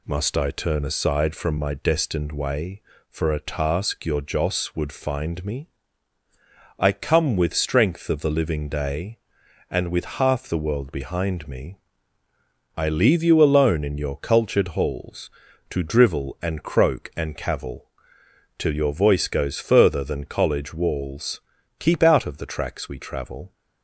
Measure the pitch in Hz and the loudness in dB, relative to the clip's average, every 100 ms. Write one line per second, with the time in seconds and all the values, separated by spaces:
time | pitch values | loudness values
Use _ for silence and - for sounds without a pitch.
0 | - 73 - 78 71 - 85 76 71 - | -4 -2 -2 0 -2 -2 -2 -2 -2 -2
1 | 80 71 78 - 85 76 73 71 - 78 | 0 2 0 0 -2 -2 -2 -2 0 0
2 | - 76 76 73 69 73 87 98 _ _ | -2 -4 -4 -4 -4 -4 -6 -10 _ _
3 | _ - 80 76 - - 78 85 98 - | _ -2 0 0 -4 -2 0 0 -2 -6
4 | 82 73 71 76 87 - - - 73 - | -2 -2 -2 -2 0 -2 -6 -4 -6 -4
5 | - 73 78 85 95 123 165 _ _ _ | -6 -4 -4 -6 -6 -8 -12 _ _ _
6 | _ _ _ _ _ _ - - 98 101 | _ _ _ _ _ _ -20 0 0 0
7 | - 165 160 98 87 - - 127 104 82 | 2 4 4 2 2 0 2 4 2 0
8 | - 76 80 78 80 76 73 73 71 73 | -4 -2 0 0 0 -2 -2 -4 -4 -4
9 | 95 113 _ _ _ _ _ 90 87 87 | -8 -14 _ _ _ _ _ -2 0 -2
10 | - - 131 131 - 82 76 73 67 71 | -4 0 2 2 -2 -2 0 -2 -4 -8
11 | 67 90 98 90 71 64 73 98 _ _ | -4 -2 -2 -2 -6 -10 -10 -14 _ _
12 | _ _ _ _ _ _ _ - 80 78 | _ _ _ _ _ _ _ -4 -2 4
13 | 110 131 170 160 147 139 131 80 73 73 | 4 4 4 6 6 6 4 2 -2 -4
14 | 71 69 - 117 110 101 90 98 80 64 | -4 -6 2 2 4 -2 0 -2 -2 -2
15 | - - - _ _ _ _ 92 80 113 | -12 -16 -18 _ _ _ _ -4 2 6
16 | 117 78 69 - 85 80 - - 90 64 | 6 4 -6 -6 -6 -6 -2 2 2 2
17 | - - 80 73 - 73 64 60 _ _ | -8 -6 -6 -4 -4 -4 -4 -10 _ _
18 | _ _ _ _ _ - 82 76 73 76 | _ _ _ _ _ -4 -2 0 0 4
19 | 104 95 - 80 71 - - 127 98 73 | 4 4 0 -2 -2 -4 4 6 6 4
20 | 71 71 69 - 90 73 71 78 85 71 | -4 -6 -6 -2 0 0 -6 -2 -2 -2
21 | 69 69 - - _ _ _ _ - 170 | -6 -8 -10 -12 _ _ _ _ 0 4
22 | 165 143 85 69 73 - 67 - - 69 | 4 4 0 -8 -8 -4 -6 -6 -10 -10
23 | - 67 62 65 98 _ _ _ | -8 -8 -8 -10 -14 _ _ _